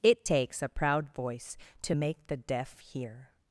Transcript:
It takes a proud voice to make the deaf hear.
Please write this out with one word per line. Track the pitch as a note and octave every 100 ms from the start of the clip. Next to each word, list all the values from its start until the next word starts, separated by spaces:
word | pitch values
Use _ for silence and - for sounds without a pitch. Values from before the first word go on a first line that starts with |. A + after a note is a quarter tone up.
It | A3 A#3+
takes | - D3 B2 -
a | C#3
proud | - D3 D3 C#3+
voice | - B2+ A#2+ - - - -
to | -
make | D3 D3+ D#3+ -
the | C#3
deaf | - B2+ C3 -
hear. | - C3+ A#2+ A#2 C3 _ _